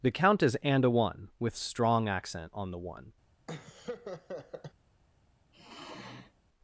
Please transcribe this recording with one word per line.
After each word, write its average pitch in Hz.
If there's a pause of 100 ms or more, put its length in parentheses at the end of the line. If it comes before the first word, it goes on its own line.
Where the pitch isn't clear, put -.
The 127
count 190
is 127
"And 139
a 127
one," 104 (120)
with 120
strong 113
accent 90
on 98
the 87
"one." 87 (3500)